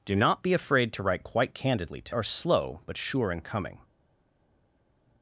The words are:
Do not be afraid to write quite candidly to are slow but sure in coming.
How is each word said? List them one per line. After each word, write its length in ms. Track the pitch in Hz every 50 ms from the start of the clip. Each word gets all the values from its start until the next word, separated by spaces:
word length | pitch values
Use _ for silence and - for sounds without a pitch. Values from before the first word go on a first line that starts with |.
| _
Do 120 | - 98
not 260 | 98 113 151 185 -
be 120 | - 180 180
afraid 400 | 160 - - 143 127 123 113 -
to 100 | -
write 220 | 98 98 90 85 -
quite 300 | - - 113 127 - _
candidly 480 | - - 135 127 101 85 - 71 62 -
to 120 | -
are 120 | - 120
slow 580 | 104 - - - - 165 165 98 69 65 71 90 -
but 140 | - 85 -
sure 340 | - - - 135 117 95
in 80 | 87 82
coming. 380 | - - - 107 87 - - - - _ _ _ _ _ _ _ _ _ _ _ _ _ _ _ _ _ _ _ _ _ _ _ _ _ _ _